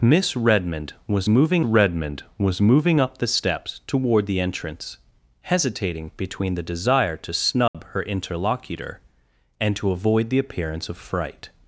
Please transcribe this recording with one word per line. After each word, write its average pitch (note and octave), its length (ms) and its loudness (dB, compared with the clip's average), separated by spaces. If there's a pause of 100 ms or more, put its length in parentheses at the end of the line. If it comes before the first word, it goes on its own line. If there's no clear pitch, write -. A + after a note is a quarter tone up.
Miss D3+ 320 4
Redmond F2+ 580 0 (140)
was G2+ 220 0
moving D3 380 4
Redmond F2 600 2 (140)
was G2 220 0
moving D3 400 4
up B2+ 180 -2
the A#2+ 80 -2
steps - 640 -4
toward A#2 400 2
the F#2+ 120 0
entrance, F2+ 580 -6 (440)
hesitating G2 760 -2
between F#2+ 380 -4
the F2 80 -2
desire F2 560 0
to - 160 -12
snub A#2+ 520 0
her G2 180 -6
interlocutor F#2+ 960 -6 (600)
and G#2 180 0
to G2 120 0
avoid A2 400 2
the C3 80 0
appearance E2 520 -4
of E2+ 80 -8
fright. - 520 -6 (180)